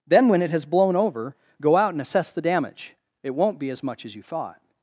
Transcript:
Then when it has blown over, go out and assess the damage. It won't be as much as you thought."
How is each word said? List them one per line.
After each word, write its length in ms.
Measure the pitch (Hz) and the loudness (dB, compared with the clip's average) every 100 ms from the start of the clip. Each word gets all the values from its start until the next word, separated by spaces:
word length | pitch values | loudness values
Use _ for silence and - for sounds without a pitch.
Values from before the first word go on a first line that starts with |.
| _ | _
Then 200 | 185 262 | 4 6
when 140 | 180 | 4
it 100 | 175 | 2
has 140 | 160 | -2
blown 300 | 147 175 190 | 0 2 2
over, 400 | 180 214 117 120 - _ _ | 2 0 -4 -10 -12 _ _
go 160 | 147 175 | 2 2
out 160 | 208 | 2
and 80 | 160 | -2
assess 300 | 131 196 160 | -2 -2 -2
the 100 | - | -6
damage. 540 | 160 123 123 - - _ _ _ | -2 -2 -4 -12 -20 _ _ _
It 80 | 135 | -10
won't 280 | 131 208 156 | -2 -2 -2
be 100 | 135 | -8
as 140 | 127 | -6
much 220 | 135 117 | -8 -10
as 100 | 113 | -14
you 80 | 104 | -18
thought." 380 | - 160 107 82 _ _ | -12 -10 -10 -14 _ _